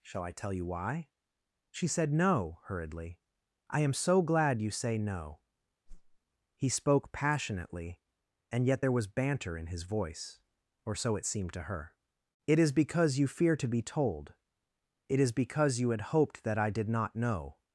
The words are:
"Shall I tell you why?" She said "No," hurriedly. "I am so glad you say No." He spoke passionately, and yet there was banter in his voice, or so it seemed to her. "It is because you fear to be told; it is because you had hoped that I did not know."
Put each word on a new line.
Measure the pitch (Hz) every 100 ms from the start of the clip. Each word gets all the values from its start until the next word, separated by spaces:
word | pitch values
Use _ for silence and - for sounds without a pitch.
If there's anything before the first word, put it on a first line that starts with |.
"Shall | - 101
I | 90
tell | - 104
you | 95
why?" | 87 87 95 156 160 _ _ _ _ _ _
She | - 175
said | - 156
"No," | 151 185 156 82 80
hurriedly. | - 92 80 80 82 87 _ _ _ _ _
"I | 147
am | 147
so | 131 - 185
glad | 160 160 151 117
you | 107
say | - 123 110
No." | 104 92 78 78 _ _ _ _ - - _ _ _ _ _ _
He | 135
spoke | - - 143 -
passionately, | - 143 147 - 98 82 87 85 87 _ _ _ _ _
and | 120 127
yet | 131
there | 131
was | 123 101
banter | 131 135 143 92 82
in | 80
his | 87
voice, | 87 107 82 - - - _ _ _ _ -
or | 104
so | 120 104
it | -
seemed | 110 90
to | 90
her. | 85 90 76 _ _ _ _ _ -
"It | 156
is | 160
because | 139 147 165 160 131
you | 139
fear | - 170 151
to | 123
be | 117
told; | - - 127 76 73 _ _ _ _ _ _ _ _
it | 135
is | 131
because | 117 127 156 147 123
you | 123
had | 110 101
hoped | 160 143 -
that | 110 107
I | 107
did | 104 107
not | 113 107 113
know." | 120 95 71 - _